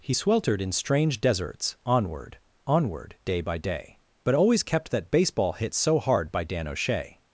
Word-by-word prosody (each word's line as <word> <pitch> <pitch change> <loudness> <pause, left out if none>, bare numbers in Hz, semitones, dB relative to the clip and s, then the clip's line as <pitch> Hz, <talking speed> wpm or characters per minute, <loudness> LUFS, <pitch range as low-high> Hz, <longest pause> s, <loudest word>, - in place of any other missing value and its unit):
He 130 - -1
sweltered 170 - +2
in 95 -1 -4
strange 140 - +1
deserts, 110 -9 0
onward, 105 - -1 0.3
onward, - - 0
day 90 -2 -1
by 85 0 -4
day, 80 - -7 0.2
But 125 - +2
always 210 +9 +5
kept 160 -1 -2
that 100 -8 -3
baseball 95 - +2
hit 115 +3 -5
so 155 -1 +3
hard 85 - +1
by 85 - -2
Dan 80 -2 -6
O'Shay. 70 - -3
115 Hz, 170 wpm, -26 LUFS, -, 0.3 s, always